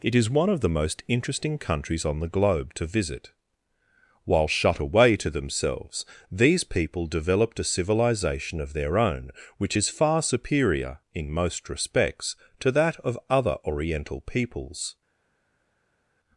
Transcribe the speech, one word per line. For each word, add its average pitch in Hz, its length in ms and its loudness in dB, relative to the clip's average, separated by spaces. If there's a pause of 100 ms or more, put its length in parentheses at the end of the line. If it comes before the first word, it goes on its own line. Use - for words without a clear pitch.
It 120 140 0
is 113 140 6
one 151 200 4
of 175 120 2
the 95 80 4
most 80 380 0
interesting 139 520 -2
countries 80 460 -2
on 76 140 0
the 85 100 -2
globe 92 460 2
to 85 120 -4
visit. 82 440 -4 (920)
While 80 220 4
shut 87 320 2
away 104 380 6
to - 120 -4
themselves 71 760 -4 (260)
these 135 320 4
people 85 420 -2
developed 87 540 0
a - 120 -2
civilization 95 880 0
of 71 120 -8
their 76 240 0
own 73 320 0 (280)
which 101 200 -2
is 104 140 2
far 156 320 2
superior, 87 800 0 (140)
in 76 160 -6
most 85 380 -2
respects, - 680 -4 (220)
to 131 120 0
that 151 300 0
of 123 180 -4 (100)
other 127 360 2
oriental 76 560 -4
peoples. 73 760 -8 (1400)